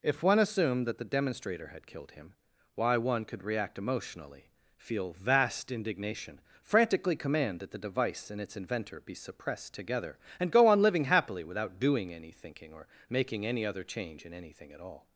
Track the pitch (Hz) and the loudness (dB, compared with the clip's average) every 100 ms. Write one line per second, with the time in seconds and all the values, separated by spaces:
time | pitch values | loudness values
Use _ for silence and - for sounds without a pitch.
0 | 156 143 180 208 208 - 156 127 117 113 | 0 2 4 6 4 2 2 2 0 -4
1 | 107 139 139 120 101 85 78 80 - 80 | -2 0 0 -4 -6 -6 -8 -14 -12 -14
2 | 71 76 80 - _ _ _ - 117 120 | -12 -16 -18 -20 _ _ _ 0 2 4
3 | 120 117 110 104 95 107 101 - 101 127 | 2 0 -2 -8 -2 -2 -2 -4 -2 -2
4 | - 87 71 69 _ _ _ _ - 110 | -4 -12 -14 -16 _ _ _ _ -6 -4
5 | 92 85 95 135 127 - - 120 107 92 | -4 -4 4 4 4 -2 -6 -6 -4 -4
6 | 104 117 - 76 _ - _ 214 220 185 | -6 -6 -12 -16 _ -20 _ 4 6 2
7 | 185 160 139 156 120 87 95 101 101 98 | 0 -2 0 0 0 -2 -8 -8 -4 0
8 | 113 - - 104 104 104 90 120 107 78 | 0 -2 -10 -8 -8 -8 -4 -4 -4 -12
9 | - 90 - - - 113 - - 95 123 | -12 -12 -12 -8 -6 -6 -10 -12 -4 -4
10 | 85 - - - 175 233 233 208 208 175 | -4 -12 -20 -4 4 8 10 8 6 4
11 | 135 180 - 92 80 95 107 92 135 135 | 4 4 4 -8 -6 -4 -4 0 2 2
12 | 90 85 80 - 82 - 80 78 78 - | -2 -10 -14 -16 -16 -16 -16 -16 -18 -20
13 | _ 127 127 110 107 123 107 95 90 117 | _ -4 -2 -4 -2 -2 -4 -6 -8 -8
14 | 87 78 85 87 82 - 73 73 90 73 | -8 -12 -14 -14 -14 -18 -20 -14 -14 -16
15 | _ | _